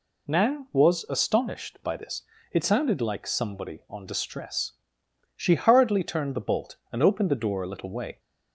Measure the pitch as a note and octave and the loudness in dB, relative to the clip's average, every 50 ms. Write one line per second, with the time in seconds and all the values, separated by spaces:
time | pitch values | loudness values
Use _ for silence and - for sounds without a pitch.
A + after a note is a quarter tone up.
0 | _ _ _ _ _ - D3 E3+ G3+ C4 D4 D4 C4 _ - C3+ C#3+ E3+ F3+ - | _ _ _ _ _ -2 2 2 2 2 0 -4 -8 _ 4 6 6 6 6 2
1 | - - C#3 - - - - A#3 C4 A#3 - - - - _ - _ E2+ E2 - | -4 -6 -4 -2 0 2 2 2 2 0 -6 -8 -10 -14 _ -6 _ -4 -4 -4
2 | - - - - _ _ _ _ _ _ - E3 - - G3+ B3 D#4 C4+ F#3+ - | -6 -12 -12 -14 _ _ _ _ _ _ -2 0 2 2 0 2 2 0 0 0
3 | A#2+ A2 G#2 G2 - - - - A#2 G#2 G2+ F#2+ F#2+ F2+ D#2 - _ _ G#2+ G2+ | 0 -2 -2 -4 -6 -6 -4 -4 -4 -4 -4 -6 -8 -8 -8 -12 _ _ -12 -12
4 | F#2+ F2+ G2+ - - - - - - - - - - - _ _ _ _ _ _ | -10 -8 -6 -6 -6 -6 -8 -10 -10 -8 -6 -6 -8 -8 _ _ _ _ _ _
5 | _ _ _ _ _ _ _ - - F3+ E3+ - - - A#3+ C4 B3+ G3+ G#3 G3 | _ _ _ _ _ _ _ -4 0 2 2 4 6 6 6 6 6 4 0 -2
6 | - - - D#3+ D3 C#3 C3 B2 G#2 - G2+ D#2 - - - _ _ _ - A#2+ | -2 -2 -4 -4 -4 -2 -4 -4 -2 0 -2 -2 -2 -8 -20 _ _ _ 0 4
7 | C#3 F#3+ G3+ - G#3 E3+ C#3+ A2+ A2+ G#2 G2+ F#2+ F#2 F2+ G2+ - - F#2+ F#2+ A#2+ | 4 4 4 2 0 0 0 0 0 -2 -2 -2 -4 -6 -6 -8 -8 -8 -6 -6
8 | A2 D#2+ - _ _ _ _ _ _ _ | -8 -8 -10 _ _ _ _ _ _ _